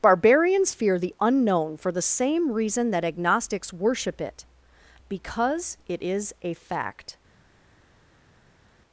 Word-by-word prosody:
Barbarians 295 - +6
fear 200 -6 +1
the 180 0 -5
unknown 200 - +2
for 185 +4 -3
the 180 0 -4
same 285 - +3
reason 225 +2 0
that 170 -5 -1
Agnostics 175 +5 -1
worship 215 +8 -2
it - - -10 0.6
because 235 - -3
it 175 -2 -6
is 200 +3 -3
a 175 -1 -6
fact. 165 - -9
210 Hz, 115 wpm, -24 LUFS, 180-245 Hz, 0.6 s, Barbarians